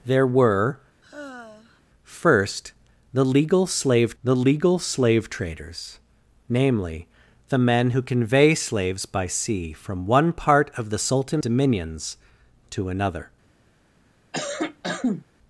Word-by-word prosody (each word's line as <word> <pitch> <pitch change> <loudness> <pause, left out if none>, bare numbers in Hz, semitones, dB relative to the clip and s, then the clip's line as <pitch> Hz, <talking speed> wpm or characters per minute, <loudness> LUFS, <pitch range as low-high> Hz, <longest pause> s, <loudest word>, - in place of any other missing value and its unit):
There 130 +1 +3
were, 125 -1 +2 1.3
first - - +1 0.4
the 135 +2 +2
legal 155 +8 +3
slave 120 - +1
the 130 +1 +2
legal 150 +8 +3
slave 115 -9 +1
traders, 80 -1 -10 0.5
namely, 105 -11 -1 0.4
the 135 - +1
men 120 0 +3
who 130 +1 0
convey 130 +4 +4
slaves 100 -11 -3
by 95 -2 -4
sea 90 -2 -4
from 90 +3 -10
one 140 +9 +4
part 145 -2 +3
of 120 -4 -7
the 105 - -3
Sultan 135 +4 -1
dominions 120 - -2 0.5
to 95 -2 -6
another. 95 -4 -5
120 Hz, 105 wpm, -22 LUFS, 95-135 Hz, 1.3 s, convey